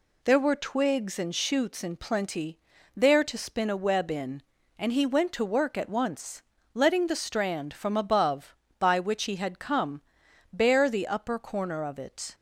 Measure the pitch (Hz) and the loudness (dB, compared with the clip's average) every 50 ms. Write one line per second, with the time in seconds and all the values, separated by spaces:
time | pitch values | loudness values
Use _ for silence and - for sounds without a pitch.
0 | _ _ _ _ _ 240 254 285 269 294 285 285 - - - 269 277 277 269 269 | _ _ _ _ _ 4 4 6 6 2 0 0 -4 -4 0 2 2 4 2 0
1 | 214 190 - - 180 170 170 - - - 285 277 247 202 - - - 175 170 - | -2 -4 -4 -4 -4 -4 -4 -4 -2 0 0 0 0 -2 -6 -8 -8 -8 -8 -8
2 | - - 233 202 196 - - 180 156 160 160 _ _ _ _ _ _ _ _ 196 | -6 -4 -2 -2 -2 -4 -4 -6 -6 -6 -10 _ _ _ _ _ _ _ _ 4
3 | 233 277 294 294 302 - - 220 - - _ 233 220 214 202 190 190 202 196 190 | 6 6 6 6 4 0 -6 -8 -10 -6 _ -2 -2 0 -2 0 2 2 2 2
4 | 180 165 156 147 135 131 135 143 _ _ _ _ _ _ _ - 202 233 240 277 | 2 0 -4 -4 -4 -6 -8 -10 _ _ _ _ _ _ _ -4 -4 0 2 2
5 | 285 262 254 294 349 349 - - 226 190 202 262 311 262 - 202 160 - 196 233 | 0 2 2 2 2 0 -2 -4 -4 0 0 0 0 0 -2 -6 -6 -2 -2 -2
6 | 262 208 147 - - - - - _ _ _ _ _ _ _ 220 269 320 349 359 | -2 -2 -4 -8 -12 -16 -16 -16 _ _ _ _ _ _ _ 2 4 4 4 2
7 | 349 330 320 - - - - 220 202 190 170 151 143 147 - - - 202 208 214 | 0 0 -2 -4 -4 -4 -2 -2 -2 0 -2 -4 -6 -8 -10 -6 -4 -2 -2 -2
8 | 214 196 220 208 180 147 139 139 - - _ _ _ _ _ _ 190 180 180 180 | 0 2 2 4 4 2 0 -4 -8 -20 _ _ _ _ _ _ 2 4 4 4
9 | 175 202 220 - - - 202 175 202 190 180 _ - - 294 269 180 143 143 151 | 2 -2 -4 -2 -4 -6 -4 -4 -4 -6 -6 _ -4 -2 0 0 0 -2 -6 -12
10 | _ _ _ _ _ _ _ _ _ _ - 180 220 247 254 269 277 277 226 202 | _ _ _ _ _ _ _ _ _ _ -2 2 4 4 6 6 4 4 2 -2
11 | 180 - 202 214 _ - 233 226 - - - 202 190 180 160 156 156 147 139 135 | -2 -2 -4 -6 _ -6 -6 -6 -6 -6 -4 -4 -4 -2 -4 -4 -4 -6 -6 -10
12 | 131 127 _ - - - - _ | -12 -14 _ -12 -14 -14 -12 _